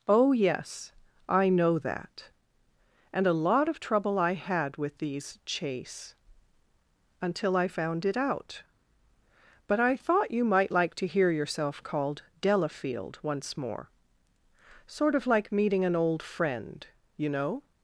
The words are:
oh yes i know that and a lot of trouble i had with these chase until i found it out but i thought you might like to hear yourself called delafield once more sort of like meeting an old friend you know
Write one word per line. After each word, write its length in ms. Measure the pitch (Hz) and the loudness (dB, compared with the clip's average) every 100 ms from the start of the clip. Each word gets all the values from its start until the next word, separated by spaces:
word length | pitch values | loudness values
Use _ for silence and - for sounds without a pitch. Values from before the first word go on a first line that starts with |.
| - | 6
oh 240 | 214 269 | 6 6
yes 640 | 254 190 - - - - - - _ - | 6 4 2 -6 -14 -16 -20 -20 _ 0
i 200 | 185 190 | 2 4
know 280 | 180 170 165 | 4 4 2
that 540 | 117 - - - - _ _ _ _ _ _ _ _ | -2 -6 -10 -20 -20 _ _ _ _ _ _ _ _
and 140 | 185 190 | 0 0
a 100 | 165 | 2
lot 320 | 160 247 302 | 2 2 0
of 100 | 302 | -4
trouble 380 | - 214 202 196 | -2 -2 0 0
i 160 | 170 | 0
had 440 | 180 151 180 143 135 | -2 -2 -2 -2 -4
with 200 | 147 _ | -8 _
these 400 | 151 139 - - | -6 -6 -10 -14
chase 720 | - - 151 127 - - - _ _ - _ _ _ _ _ _ _ _ | -10 -8 -6 -8 -10 -16 -18 _ _ -20 _ _ _ _ _ _ _ _
until 340 | 180 170 196 | -6 -2 -2
i 120 | 185 180 | 0 -2
found 400 | - 165 165 196 | -2 -4 -2 -2
it 100 | 240 | -2
out 480 | 269 175 - - - _ _ _ _ _ _ _ _ _ - | -2 -4 -8 -18 -20 _ _ _ _ _ _ _ _ _ -2
but 140 | 208 | 2
i 160 | 240 262 | 2 2
thought 340 | - 370 - | 2 2 2
you 140 | 233 233 | 0 2
might 260 | 190 196 | 4 4
like 240 | 180 175 - | 2 2 -2
to 120 | 185 | -2
hear 240 | 196 180 | 4 4
yourself 520 | 156 147 - 147 - | 2 -2 -2 -4 -4
called 380 | - 156 139 143 - _ | -4 -2 -2 -4 -12 _
delafield 800 | 196 202 156 - 139 113 92 - | 2 2 0 -4 -6 -6 -8 -6
once 360 | 151 143 - - | -4 -4 -6 -8
more 320 | 123 - - _ _ _ _ _ _ _ - - - | -6 -8 -12 _ _ _ _ _ _ _ -20 -20 -20
sort 280 | - 302 277 | -2 2 2
of 120 | 247 | 2
like 240 | 220 208 | 2 2
meeting 320 | 208 208 190 | 0 2 2
an 140 | 185 170 | 2 2
old 260 | 165 160 | 2 0
friend 640 | - - 160 120 - - - _ _ - | -6 -4 -2 -2 -8 -16 -20 _ _ -6
you 100 | 151 | -4
know 340 | 139 143 254 _ _ | -2 -4 -6 _ _